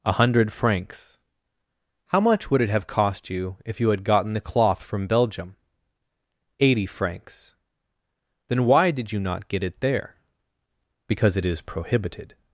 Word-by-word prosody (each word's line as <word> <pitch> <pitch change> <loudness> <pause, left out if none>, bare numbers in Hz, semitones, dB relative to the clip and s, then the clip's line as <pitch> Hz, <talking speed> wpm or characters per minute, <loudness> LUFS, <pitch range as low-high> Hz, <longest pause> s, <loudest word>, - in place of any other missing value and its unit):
A - - +1
hundred 120 -2 +4
francs. 105 -4 -3 0.9
How 185 +2 +2
much 225 -2 +2
would 135 -2 +4
it 115 - 0
have 105 -2 -1
cost 100 -3 -1
you 95 0 -6
if 115 +1 -7
you 115 - +3
had 100 -2 0
gotten 105 +1 +2
the 110 - -2
cloth 110 -4 +1
from 100 -2 -6
Belgium? 100 -5 0 1.0
Eighty 130 -7 +4
francs. 95 -2 -8 0.9
Then 125 0 +1
why 170 +8 +6
did 120 -7 -7
you 105 - -2
not 95 +2 -6
get 100 -1 -3
it 95 +3 -6
there? 130 -1 -2 0.9
Because 105 -3 +1
it 95 - -1
is 85 -3 -2
prohibited. 100 +10 -5
105 Hz, 155 wpm, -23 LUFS, 95-120 Hz, 1.0 s, why